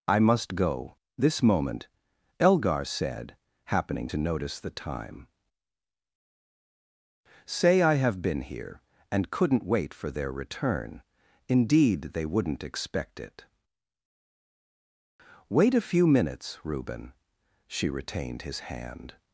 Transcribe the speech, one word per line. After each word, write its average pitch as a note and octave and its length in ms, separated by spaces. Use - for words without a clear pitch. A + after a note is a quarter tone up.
"I G2+ 120
must A2 360
go, D2+ 400
this C#3+ 260
moment," D2 440
Elgar G2+ 460
said, B1 500
happening C2+ 440
to - 100
notice D2+ 440
the - 100
time. - 580
"Say F3+ 380
I D#3+ 120
have B2 280
been D#2+ 200
here, G#1 380
and G2+ 200
couldn't C#3 340
wait F#2 300
for D#2 160
their C#2 200
return; C2 720
indeed, A#2+ 640
they D#2+ 140
wouldn't E2 380
expect - 560
it." - 240
"Wait G3 260
a A#3+ 60
few F3 260
minutes, G2 580
Reuben." B1 480
She - 220
retained C2+ 560
his C#2+ 180
hand. B1 540